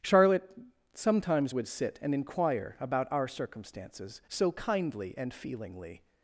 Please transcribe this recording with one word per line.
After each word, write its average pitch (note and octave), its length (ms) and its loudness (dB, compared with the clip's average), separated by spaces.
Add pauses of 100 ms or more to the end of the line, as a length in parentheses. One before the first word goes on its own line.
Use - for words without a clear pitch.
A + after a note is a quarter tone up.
Charlotte F#3+ 460 6 (440)
sometimes D#3+ 600 2
would B2 160 -2
sit - 340 -6
and D3 140 0
inquire C#3 640 -2
about C3 320 -2
our C#3 160 0
circumstances G2+ 1000 -10
so F3+ 240 2
kindly D#3 640 -2
and B2 160 -6
feelingly! F#2 680 -10 (220)